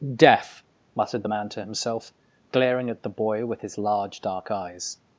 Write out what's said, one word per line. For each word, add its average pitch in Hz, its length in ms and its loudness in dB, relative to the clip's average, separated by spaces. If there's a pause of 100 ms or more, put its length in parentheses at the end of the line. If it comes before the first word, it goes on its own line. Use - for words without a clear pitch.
(140)
"Death!" - 480 6 (320)
muttered 107 280 -2
the 104 60 -4
man 104 240 -2
to 107 120 -10
himself, 110 520 -6 (400)
glaring 127 380 2
at 110 120 -10
the 117 60 -6
boy 107 380 -2
with 113 160 -6
his 104 160 -10
large 104 440 -2
dark 92 300 -6
eyes. 90 460 -8 (220)